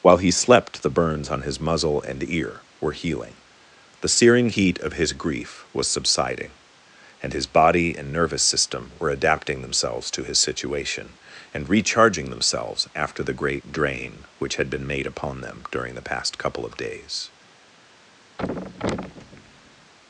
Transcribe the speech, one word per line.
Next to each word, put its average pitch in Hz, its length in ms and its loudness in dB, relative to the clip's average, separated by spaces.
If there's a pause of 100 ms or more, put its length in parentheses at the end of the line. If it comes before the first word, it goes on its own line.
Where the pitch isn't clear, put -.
While 90 160 10
he 87 140 4
slept - 500 4
the 78 80 0
burns 76 400 0
on 67 140 -4
his 71 160 -6
muzzle 78 420 0
and 67 260 -6
ear 69 360 -4 (160)
were 76 140 -2
healing, 60 420 -6 (640)
the - 60 -2
searing 120 420 6
heat 95 320 2
of 80 140 -4
his 78 180 0
grief 67 640 -6
was 65 180 -2
subsiding, - 640 -2 (680)
and 67 120 -6
his 69 140 -4
body 85 500 4
and 71 160 -8
nervous 76 300 0
system - 580 -2
were 80 80 0
adapting 71 520 0
themselves 62 520 -4
to 67 100 -6
his - 160 -2
situation, - 760 -4 (360)
and 73 160 -6
recharging 95 640 4
themselves 55 640 -2
after - 300 -4
the 65 80 -2
great 69 400 -4
drain 64 520 -4 (120)
which - 180 -4
had 69 160 -2
been 69 160 -6
made 69 180 -2
upon 69 360 -8
them - 320 -12
during 62 220 -6
the 64 80 -12
past - 360 -6
couple - 260 -4
of 55 120 -12
days. - 560 -10 (2750)